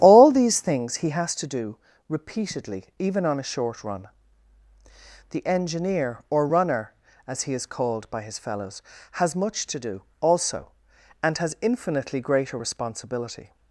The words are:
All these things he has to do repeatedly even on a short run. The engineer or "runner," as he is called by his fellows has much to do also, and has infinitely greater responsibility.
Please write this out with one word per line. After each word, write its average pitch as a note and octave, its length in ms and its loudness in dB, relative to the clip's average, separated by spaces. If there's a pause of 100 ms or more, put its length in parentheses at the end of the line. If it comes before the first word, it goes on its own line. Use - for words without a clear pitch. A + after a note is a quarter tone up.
All A3+ 300 12
these B3 300 2
things B2 340 -2
he D#3+ 160 -2
has E3 240 -4
to - 100 -8
do A#2+ 320 -6 (320)
repeatedly D3+ 760 -8 (120)
even F#3+ 260 -2
on D3 160 0
a C3+ 40 -8
short A#2 400 -6
run. G2+ 240 -10 (1200)
The - 160 -8
engineer E3+ 840 -2
or D3+ 160 2
"runner," D3 480 -2 (340)
as B2+ 140 -8
he C#3+ 100 -6
is B2+ 140 -6
called A#2 440 -6
by A2+ 120 -8
his G#2+ 160 -16
fellows G2+ 440 -10 (300)
has E3+ 240 -2
much G3+ 300 -4
to - 120 -8
do A2 260 -10 (180)
also, E3 500 0 (500)
and D#3 140 0
has E3 240 -4
infinitely D#3 640 -2
greater C3+ 360 -2
responsibility. A#2 960 -8 (180)